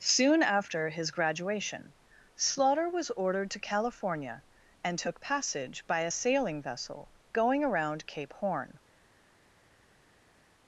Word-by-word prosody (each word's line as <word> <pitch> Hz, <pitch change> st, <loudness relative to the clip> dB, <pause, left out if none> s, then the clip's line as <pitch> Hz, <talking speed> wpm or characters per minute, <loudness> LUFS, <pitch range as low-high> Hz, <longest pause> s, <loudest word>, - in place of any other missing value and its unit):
Soon 290 Hz, +5 st, +7 dB
after 190 Hz, -, +2 dB
his 160 Hz, 0 st, -3 dB
graduation, 175 Hz, +5 st, -2 dB, 0.4 s
Slaughter 280 Hz, +5 st, +4 dB
was 345 Hz, -7 st, -3 dB
ordered 195 Hz, -2 st, -1 dB
to -, -, -5 dB
California 200 Hz, -, -3 dB, 0.4 s
and 175 Hz, -1 st, -1 dB
took 170 Hz, +1 st, -3 dB
passage 275 Hz, -, -3 dB
by 165 Hz, -, +2 dB
a 170 Hz, 0 st, -1 dB
sailing 245 Hz, -, +1 dB
vessel 135 Hz, -2 st, -9 dB, 0.2 s
going 250 Hz, +6 st, +3 dB
around 155 Hz, -, 0 dB
Cape 145 Hz, -3 st, -9 dB
Horn. 190 Hz, -5 st, -4 dB
195 Hz, 110 wpm, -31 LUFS, 160-255 Hz, 0.4 s, Soon